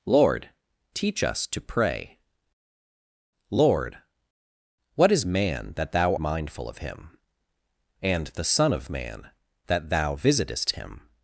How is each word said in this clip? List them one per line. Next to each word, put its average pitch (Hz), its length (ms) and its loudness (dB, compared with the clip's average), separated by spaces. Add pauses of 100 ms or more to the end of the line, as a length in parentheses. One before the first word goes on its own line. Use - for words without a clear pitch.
"Lord, 98 440 4 (460)
teach - 280 -2
us - 240 -2
to - 140 -6
pray." 71 580 -2 (1300)
Lord! 98 460 2 (960)
what 185 160 6
is 156 140 2
man, 90 520 -2
that 78 160 -4
Thou 87 240 4
mindful 76 500 -4
of 57 100 -14
him? - 400 -12 (840)
and 87 260 0
the - 160 -8
son 151 300 2
of 64 160 -8
man, 58 400 -10 (360)
that 82 220 0
thou 76 260 0
visitest 110 580 0
him - 360 -14 (160)